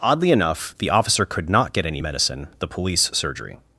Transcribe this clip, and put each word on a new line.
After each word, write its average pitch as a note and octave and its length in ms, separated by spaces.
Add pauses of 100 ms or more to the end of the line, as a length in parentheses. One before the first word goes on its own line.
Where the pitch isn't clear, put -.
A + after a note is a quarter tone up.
Oddly D#3+ 280
enough, E2+ 480
the F#2 100
officer G2+ 360
could E2 220
not G#2 260
get F2+ 120
any D2+ 160
medicine C#2+ 500 (120)
the F2+ 80
police F2+ 460
surgery. G#1+ 460 (200)